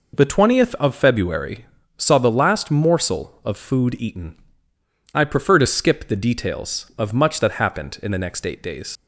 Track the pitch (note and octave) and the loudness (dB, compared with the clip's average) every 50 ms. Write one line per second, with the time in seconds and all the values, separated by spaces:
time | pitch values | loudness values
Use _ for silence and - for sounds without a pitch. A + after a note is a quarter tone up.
0 | _ _ - - C#3+ C#3 - - G3+ A3 B3+ B3+ A#3+ A#3+ - - D3 C#3 - - | _ _ 2 2 2 2 4 4 4 4 6 4 2 2 0 -2 -2 -2 0 4
1 | - C3+ B2 A2 F#2 F2 E2 D2+ C#2+ C#2+ G#2 A2 - _ _ _ _ _ _ - | 2 4 4 4 0 -2 -2 -4 -6 -6 -10 -12 -14 _ _ _ _ _ _ -8
2 | - - D#3 C3+ B2 A#2+ A2 B2 D3 F3+ G#3+ G#3 - - D3+ D3 D3+ E3 E3+ D#3 | 0 2 2 4 4 2 2 4 2 2 0 -2 -2 0 0 2 4 4 2 2
3 | - - F2+ D#2 - - _ _ _ A2 G2+ - - - C3+ C3 B2 B2 A#2+ - | 0 -4 -4 -6 -6 -12 _ _ _ -6 -6 -6 -4 -2 0 0 0 0 -2 -4
4 | A#2 A2 - F#2 E2 D#2+ D#2+ _ - _ _ _ _ _ _ _ _ _ _ _ | -8 -8 -8 -10 -12 -12 -14 _ -20 _ _ _ _ _ _ _ _ _ _ _
5 | _ _ - D3+ D3+ C#3+ - C3+ - - F#3+ D#3+ C3 - - - - E3+ D#3 - | _ _ 0 0 0 0 0 -2 2 4 4 4 4 2 0 0 0 0 0 0
6 | - - A2+ G2 G2+ A#2+ A#2+ - - F#2+ C#2 C2 - - - - - - _ - | -2 -6 -6 -2 -2 -2 -2 -2 -4 -6 -6 -6 -8 -10 -10 -10 -12 -14 _ -6
7 | - G2+ G#2 B2+ D3+ D#3 - - - G#2 - - G#2+ G2 - - D2 C#2 - - | -6 -4 0 0 0 0 0 0 -2 -2 0 -2 -4 -4 -4 -6 -12 -12 -14 -10
8 | - G2+ G2+ F#2 F#2+ F2+ - - - F2+ C#2 - - F2+ D#2 C2 G2 - - _ | -6 -6 -4 -4 -4 -6 -8 -8 -8 -8 -8 -8 -10 -10 -10 -10 -12 -14 -16 _
9 | _ | _